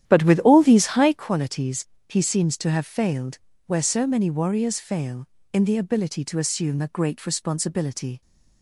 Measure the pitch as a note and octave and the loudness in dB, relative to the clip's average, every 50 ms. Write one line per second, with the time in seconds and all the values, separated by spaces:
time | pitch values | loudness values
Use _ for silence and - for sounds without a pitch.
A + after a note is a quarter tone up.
0 | _ _ F#3+ E3+ D#3 E3 E3 E3+ - - C#4 D#4+ D4+ C4+ A#3 G#3 - - - A#3+ | _ _ 4 4 6 4 4 6 6 6 6 8 8 8 6 6 4 2 2 2
1 | C#4 D#4 D4 - - - G3+ D#3 C#3 C3 - - C3+ C3 C3 - - _ - _ | 2 2 2 -2 -4 -4 -2 -2 -2 -4 -4 -6 -6 -4 -6 -8 -12 _ -20 _
2 | _ _ - G3 F3 - - G3+ F3 D#3+ D3 - - E3 D#3+ D#3+ D3 - - - | _ _ -2 -2 -2 0 0 0 0 0 -2 -4 -4 -2 -2 -2 -4 -4 -4 -2
3 | A3+ F#3+ D3 C3 B2+ C3 C3+ _ _ _ _ _ _ - F3+ E3 D3 - - A3+ | -2 -2 -2 -4 -6 -8 -12 _ _ _ _ _ _ -4 -4 -2 -2 -2 -2 -2
4 | B3+ C4+ C4 A#3 G3+ F3 D3 D3+ E3 F3+ G3+ G#3+ A3+ A#3 A3 - - - G3+ E3+ | -2 0 0 0 0 0 0 -2 -2 -2 -2 -2 -2 -4 -4 -8 -8 -6 -6 -4
5 | C#3 B2+ B2 B2 C3 _ _ _ _ _ - G3 G3+ G3 G#3+ A3+ G3 F3+ A#3+ A3 | -4 -6 -8 -10 -12 _ _ _ _ _ 0 0 2 2 0 -2 -2 -2 -2 -2
6 | F#3+ D#3+ - D#3+ C#3+ - - D#3+ D#3 - - - F3 D3+ C#3+ C#3+ D#3 D3+ - F3 | -2 -4 -4 -6 -8 -4 -4 -4 -4 -4 -4 -4 -4 -2 -2 -4 -6 -6 -4 -4
7 | E3 D3+ D3 - - E3+ E3 - _ E3+ D#3 D#3 - E3+ D#3+ F#3+ D#3+ C#3+ C3 - | -4 -4 -4 -6 -8 -8 -8 -6 _ -6 -6 -4 -6 -6 -4 -4 -4 -4 -6 -8
8 | - B2+ B2+ C3 _ _ _ _ _ _ _ _ | -10 -10 -10 -12 _ _ _ _ _ _ _ _